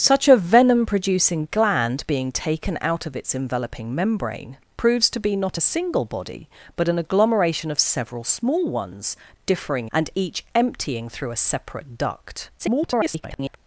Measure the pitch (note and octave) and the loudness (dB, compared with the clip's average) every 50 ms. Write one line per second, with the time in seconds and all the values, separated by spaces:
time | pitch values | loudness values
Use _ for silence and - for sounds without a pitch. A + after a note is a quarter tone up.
0 | - - C4+ C#4 - C#4+ C4 A3 F3 E3+ G3+ A#3+ B3+ B3 B3 A#3+ A#3 - G#3 G3 | 6 4 4 6 8 8 8 8 8 6 8 8 8 8 6 4 4 2 0 0
1 | F#3 G3 F#3 F#3 - - F3+ D#3+ D3+ - - G#3+ A3 G#3 F#3 C3+ A#2 A#2 B2 - | 2 2 2 2 2 0 0 -2 -2 -2 0 0 2 2 2 2 0 0 -2 -4
2 | - - D3+ C3 C3 C3 B2+ - - D#3 D#3 D#3+ - - E3+ - - D#3+ E3 D#3+ | -2 -2 -2 0 -2 -4 -4 -4 -2 -2 -2 0 -2 -4 -4 -2 -2 -2 -4 -2
3 | - D#3 C#3 - - - - C3 C3+ A#2+ C3+ B2 B2 - - - A2+ A2+ B2 D#3 | -6 -8 -8 -6 -6 -4 -4 -4 -4 -2 -2 -4 -4 -6 -8 -10 -8 -6 -2 -2
4 | F#3 A3 A3+ G3+ B2 A2 G#2 - - A2 C3 - _ _ _ - - A#3 A#3+ A#3+ | 0 0 0 -2 -4 -6 -6 -8 -12 -14 -16 -18 _ _ _ 0 2 2 4 4
5 | - - - A3+ G#3 G#3 G3+ G3 G3 F#3+ - E3+ - - - D#4+ F4+ F4+ D#4+ E3 | 0 0 -2 0 0 0 0 0 -2 -2 -2 -4 -4 -2 -2 -2 -2 0 0 -2
6 | A#2+ - - G2 F2+ - - - - _ - - - - - - F3 E3 E3+ E3+ | -2 -2 -6 -6 -6 -8 -10 -12 -14 _ -20 -20 -20 -12 -4 -2 0 0 0 0
7 | E3 _ F#3+ G3 G#3+ A3+ A#3 G#3+ F3+ E3+ D#3+ - - D#3+ D3+ - - - - C#3 | -2 _ 4 4 4 4 4 2 2 2 0 -2 -6 -4 -2 -2 -2 0 -2 -4
8 | A#2 - B2+ A#2+ A#2 - - - - B3 D4+ F4+ F4+ G#3+ A#2+ A#2 G2 F2+ - - | -4 -4 -8 -8 -4 -4 -4 -2 0 0 0 0 0 -2 -2 -4 -6 -6 -10 -10
9 | - - - - - - - _ _ - F#3 - - - C#3+ B2+ A#2 A2 - D#3+ | -10 -10 -10 -10 -16 -20 -20 _ _ -2 -2 -2 0 -4 -4 -4 -4 -2 -2 -2
10 | D#3+ - - G3 F#3+ E3+ - - - - _ A#3 B3 B3 - - - D#3 B2+ A2+ | -2 0 -2 -4 -4 -4 -6 -10 -12 -2 _ 2 2 2 -2 -6 -6 -6 -4 -6
11 | A2+ A#2+ - - C#3+ A#2+ A#2+ - - - - C3+ - - - - - C3+ A#2+ - | -6 -8 -8 -8 -6 -6 -6 -4 -4 -4 -4 -4 -6 -8 -12 -12 -12 -12 -6 -4
12 | D3+ A#2+ - - _ - - - - - _ _ - G#3+ A#3 C#4 E4 - - A#3 | -2 -2 -2 -6 _ -16 -14 -14 -14 -14 _ _ -2 0 0 0 0 0 0 0
13 | A3 - - D#3 - - - - C#3 - - _ _ | 0 0 -2 -6 -10 -10 -8 -6 -6 -8 -8 _ _